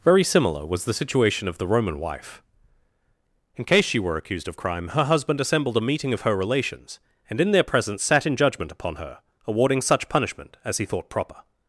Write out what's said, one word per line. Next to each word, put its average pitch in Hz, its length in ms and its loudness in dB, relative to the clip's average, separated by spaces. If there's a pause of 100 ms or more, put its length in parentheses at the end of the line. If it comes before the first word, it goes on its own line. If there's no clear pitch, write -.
Very 185 200 8
similar 82 420 2
was 87 200 -4
the 113 100 -2
situation 110 520 2
of 85 120 -6
the 92 80 -4
Roman 98 320 0
wife. 78 420 -10 (1120)
In 123 100 -8
case 196 200 4
she - 140 -2
were 87 180 -2
accused 82 300 -8
of 85 100 -10
crime, 87 320 -6
her 143 160 0
husband 147 340 0
assembled 135 380 -2
a 110 40 4
meeting 135 300 -4
of 110 100 -4
her 110 140 0
relations, 98 640 -4 (300)
and 110 100 -6
in 190 120 2
their 185 120 4
presence 104 400 0
sat 147 240 2
in 143 100 0
judgment 117 360 0
upon 80 240 -8
her, 69 220 -12 (280)
awarding 127 360 2
such - 260 2
punishment - 560 -4
as 110 140 -4
he 104 80 -2
thought - 240 -6
proper. - 260 -4 (340)